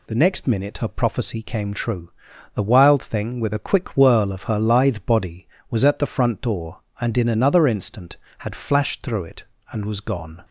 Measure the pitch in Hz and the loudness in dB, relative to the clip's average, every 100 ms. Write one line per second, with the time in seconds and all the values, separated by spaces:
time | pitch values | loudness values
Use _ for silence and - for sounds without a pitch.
0 | - 113 175 - - 101 101 - 110 - | -4 2 2 2 -2 -2 -4 -6 -6 0
1 | 117 - - 113 - 110 104 101 - 95 | -2 0 -2 -4 -6 -4 -4 -4 -4 -6
2 | 85 _ - - - - 101 123 143 143 | -8 _ -20 -20 -10 -6 2 6 6 4
3 | - 107 110 123 110 107 - 185 - - | 0 -4 -4 -2 -2 -4 0 -2 0 4
4 | 135 117 98 95 - 107 110 120 139 104 | 4 4 2 -4 -4 0 2 4 2 -2
5 | - 113 92 85 _ _ _ 117 135 143 | 0 0 0 -12 _ _ _ 2 2 2
6 | 139 - 120 101 123 98 82 - _ - | -4 0 0 0 -4 -4 -6 -12 _ -6
7 | 117 117 117 110 131 170 147 107 - - | -2 0 0 2 2 4 2 0 -4 -8
8 | 87 - - - 107 - - 139 143 - | -14 -18 -20 -10 -10 -10 -2 0 0 -6
9 | - 110 82 - - _ _ 110 104 104 | -4 -6 -6 -14 -20 _ _ -6 -4 -4
10 | - 90 82 82 - | -4 -6 -6 -14 -18